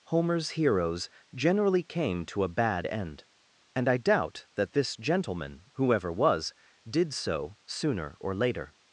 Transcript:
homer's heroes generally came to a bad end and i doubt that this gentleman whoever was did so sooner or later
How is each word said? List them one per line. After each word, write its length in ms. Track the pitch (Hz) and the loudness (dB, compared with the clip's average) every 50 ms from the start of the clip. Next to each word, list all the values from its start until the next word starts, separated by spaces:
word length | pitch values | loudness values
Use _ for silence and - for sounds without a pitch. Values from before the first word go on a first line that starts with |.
| _ | _
homer's 460 | - 165 165 170 170 170 165 156 - | 2 2 2 2 2 0 0 -2 -4
heroes 580 | - 160 160 135 107 92 85 82 85 87 - - - - _ _ - | -2 2 4 4 4 4 2 0 -2 -4 -8 -10 -14 -20 _ _ -8
generally 500 | 123 131 165 185 208 208 196 185 180 160 | 0 2 2 4 4 2 2 2 2 0
came 420 | - - 175 160 110 90 87 82 | -2 -4 -2 -2 0 -2 -2 -4
to 160 | - - 101 95 | -4 0 0 0
a 60 | 90 | 0
bad 380 | 87 117 117 113 98 90 87 | 2 0 0 2 0 -2 -2
end 400 | - - 110 95 80 73 - - _ _ _ _ _ _ _ _ _ _ | -4 -4 -4 -4 -6 -8 -14 -20 _ _ _ _ _ _ _ _ _ _
and 140 | 131 123 131 | 0 2 2
i 80 | 127 | 2
doubt 500 | 127 120 196 214 165 85 78 _ - - _ _ | 2 4 2 2 2 2 -2 _ -14 -20 _ _
that 180 | - 101 - | -2 -2 0
this 240 | - 143 131 - - | 0 -2 -2 -2 -6
gentleman 680 | - 110 131 170 196 185 - 92 87 73 71 71 71 - _ | -6 -2 0 0 0 0 -2 -4 -6 -6 -8 -10 -14 -20 _
whoever 380 | _ - 135 127 117 101 87 87 | _ 0 2 2 2 2 2 -2
was 420 | 85 92 131 156 104 80 78 - - _ - _ _ _ _ 113 | 0 2 2 2 2 2 -2 -8 -12 _ -20 _ _ _ _ -4
did 240 | 110 156 180 156 | 0 0 0 0
so 440 | 131 - - 101 82 73 71 80 104 _ _ | -4 -6 -4 -2 -2 -2 -4 -8 -12 _ _
sooner 520 | - - - - 156 123 92 78 71 76 _ | -14 -8 -4 -2 -2 0 -2 -4 -6 -8 _
or 160 | - 95 95 | -4 -4 -2
later 400 | 95 120 127 113 82 71 - _ _ _ _ | 0 0 0 -2 -4 -8 -10 _ _ _ _